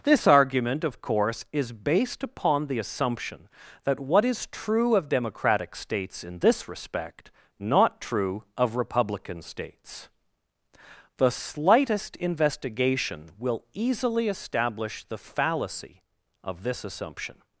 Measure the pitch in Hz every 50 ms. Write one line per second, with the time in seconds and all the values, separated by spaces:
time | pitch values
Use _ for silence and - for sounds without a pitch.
0 | - 285 302 - - 185 147 139 135 135 135 131 120 120 131 156 165 147 - -
1 | - - 113 104 104 110 113 - - _ - 151 135 117 120 104 101 143 156 190
2 | 254 240 - - - 240 _ - - 170 147 143 151 135 135 113 101 - - -
3 | 139 123 120 - - - - - 87 - _ - - - - - _ 139 135 -
4 | 139 131 156 202 208 254 240 - - - - - - - 220 226 240 240 226 196
5 | 156 139 147 127 120 110 - - - 123 107 98 90 - - - - _ 117 104
6 | 95 92 - - - 90 90 87 - 220 233 - - - 87 - - - - 87
7 | 80 82 _ - - - _ _ _ _ _ _ 98 107 131 185 220 - - _
8 | - - 120 107 98 95 95 107 - _ _ - 127 113 110 123 117 - - 120
9 | 117 101 104 - _ - 90 85 80 - - - 82 78 _ _ _ - - -
10 | - - _ _ _ _ _ _ _ _ _ _ _ _ _ - - - - -
11 | - _ _ - 135 123 - - - - - 147 151 175 214 269 285 240 214 202
12 | - - - - 175 175 175 143 156 147 - - - 123 110 - 127 131 131 127
13 | - - 90 76 78 82 - 98 117 127 117 - _ _ _ 190 226 254 247 -
14 | - 240 226 233 233 214 196 - - - - 120 117 120 107 107 110 110 - -
15 | - _ 113 104 - - - - 139 156 165 151 113 95 - - - - 80 _
16 | _ _ _ _ _ _ _ _ - 95 92 85 95 123 123 - - 98 - -
17 | 98 82 71 - - - - _ _ _ _ _